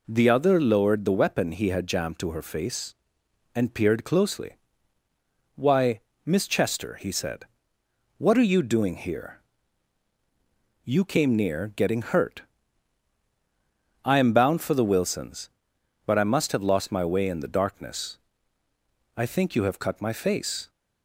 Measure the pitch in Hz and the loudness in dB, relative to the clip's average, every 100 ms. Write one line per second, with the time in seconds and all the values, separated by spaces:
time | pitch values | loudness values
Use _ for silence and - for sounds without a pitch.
0 | - 113 117 123 175 180 131 104 101 107 | -2 2 4 4 4 4 4 4 4 2
1 | 101 98 165 - 85 82 101 90 87 95 | 0 0 0 0 -4 -2 -2 -2 -4 -4
2 | 82 82 87 80 - 80 101 - - _ | -4 -6 -6 -6 -8 -8 -6 -8 -12 _
3 | _ _ _ _ _ 120 120 - 107 110 | _ _ _ _ _ -4 -2 2 2 2
4 | - 170 202 - - - _ _ _ _ | 0 0 0 -4 -12 -16 _ _ _ _
5 | _ _ _ _ _ - 139 135 127 110 | _ _ _ _ _ -2 2 4 2 -2
6 | _ _ - 190 - - 147 - 60 57 | _ _ -2 -2 0 -2 0 -2 -10 -10
7 | 101 - 71 57 - _ _ _ _ _ | -8 -6 -6 -10 -16 _ _ _ _ _
8 | _ _ 151 233 220 185 123 110 101 82 | _ _ 2 4 4 2 2 0 0 -4
9 | 92 73 - - _ _ _ _ _ _ | -8 -8 -10 -20 _ _ _ _ _ _
10 | _ _ _ _ _ _ _ _ - 147 | _ _ _ _ _ _ _ _ -2 -2
11 | 190 170 143 110 101 76 107 - 98 113 | 0 0 2 2 0 -2 -8 -2 0 0
12 | 107 180 - - _ _ _ _ _ _ | 0 0 0 -6 _ _ _ _ _ _
13 | _ _ _ _ _ _ _ _ _ _ | _ _ _ _ _ _ _ _ _ _
14 | 127 139 123 113 131 160 - 139 110 92 | 2 4 6 6 4 2 0 0 2 2
15 | 90 - 62 - - _ _ _ _ _ | 0 -6 -10 -16 -20 _ _ _ _ _
16 | - 104 104 139 - 123 98 98 - 95 | -2 0 2 0 -2 -4 0 0 0 -4
17 | 87 92 95 85 69 92 98 _ 67 - | -2 -2 -2 -4 -4 -2 -2 _ -14 -12
18 | - - _ _ _ _ _ _ _ _ | -12 -16 _ _ _ _ _ _ _ _
19 | _ - 123 - 185 117 98 - - - | _ -6 -4 -2 0 0 -2 -2 -6 -4
20 | 104 113 190 208 - - - _ _ _ | -6 -4 -4 -4 -6 -10 -12 _ _ _